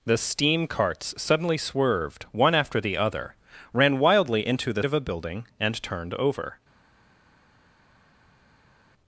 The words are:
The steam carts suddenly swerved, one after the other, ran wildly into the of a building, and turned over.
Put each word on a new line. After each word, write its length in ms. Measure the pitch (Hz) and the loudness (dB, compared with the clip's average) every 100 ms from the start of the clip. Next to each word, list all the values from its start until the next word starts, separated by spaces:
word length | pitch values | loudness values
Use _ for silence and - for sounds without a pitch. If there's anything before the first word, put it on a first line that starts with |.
The 120 | - 113 | 2 0
steam 500 | - - 147 165 165 | 0 0 0 0 -2
carts 460 | - 95 - - - | 0 0 -2 -10 -10
suddenly 400 | - 156 175 160 | 0 0 2 -4
swerved, 680 | - 139 135 95 76 - - | -2 0 2 0 -2 -8 -10
one 240 | 107 147 | 2 2
after 260 | 165 143 113 | 2 0 -2
the 160 | 101 85 | -2 -2
other, 380 | 107 80 - - _ - - | -2 -2 -10 -16 _ -20 -6
ran 260 | 117 139 135 | 4 4 6
wildly 460 | 151 202 151 110 | 4 4 4 0
into 280 | 110 127 - | 0 -2 0
the 100 | 104 | 0
of 80 | 117 | 0
a 80 | 151 | -2
building, 460 | 127 85 82 90 - _ | -2 -6 -6 -10 -12 _
and 220 | 107 110 | -2 -2
turned 320 | - 90 85 | -6 -8 -6
over. 440 | - 139 - - - _ _ _ _ _ _ _ _ _ _ _ _ _ _ _ _ _ _ _ _ _ _ _ _ | 0 0 0 -8 -12 _ _ _ _ _ _ _ _ _ _ _ _ _ _ _ _ _ _ _ _ _ _ _ _